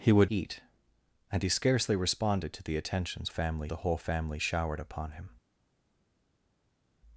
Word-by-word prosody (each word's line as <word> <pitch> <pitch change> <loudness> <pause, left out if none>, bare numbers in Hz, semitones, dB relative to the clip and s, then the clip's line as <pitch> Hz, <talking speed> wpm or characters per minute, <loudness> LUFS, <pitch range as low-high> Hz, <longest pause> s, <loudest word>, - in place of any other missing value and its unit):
He 115 - +7
would 100 -2 +8
eat, 95 -6 -3 0.7
and - - 0
he 95 - +2
scarcely 115 +1 +4
responded 95 -2 +1
to - - -11
the 80 - -3
attentions 90 +3 -3
family 80 -2 -3
the 80 - -5
whole 85 0 0
family 80 -2 -3
showered 80 -1 -1
upon 75 0 -8
him. 90 +4 -14
85 Hz, 140 wpm, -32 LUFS, 80-100 Hz, 0.7 s, would